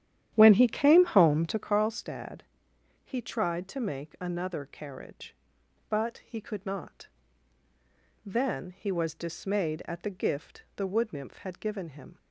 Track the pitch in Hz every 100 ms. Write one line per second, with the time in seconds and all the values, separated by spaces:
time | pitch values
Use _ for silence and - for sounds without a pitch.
0 | _ _ _ - 220 196 247 - 285 330
1 | 359 202 160 151 165 220 - 208 214 220
2 | - 127 - - - _ _ _ _ _
3 | _ 254 - - 180 170 185 277 220 135
4 | 151 - 180 175 180 165 139 - 147 135
5 | - - - _ _ _ _ _ _ 214
6 | 233 - _ 226 - 202 196 190 139 _
7 | - _ _ _ _ _ _ _ _ _
8 | _ _ 202 214 262 160 160 - 202 175
9 | 165 - 170 - 196 202 160 156 - 170
10 | 220 180 202 143 - - - - 190 208
11 | 233 143 131 - 190 175 214 208 165 139
12 | 135 165 _